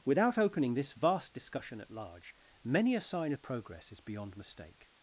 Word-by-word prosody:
Without 215 - +5
opening 185 - +3
this 140 +2 -2
vast 175 +3 +2
discussion 130 -4 -9
at 100 - -15
large, 100 -6 -13 0.3
many 205 - +4
a 225 - 0
sign 165 -6 -2
of 140 - -3
progress 100 - -9
is - - -16
beyond 105 -2 -10
mistake. 100 - -15
135 Hz, 180 wpm, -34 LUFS, -, 0.3 s, Without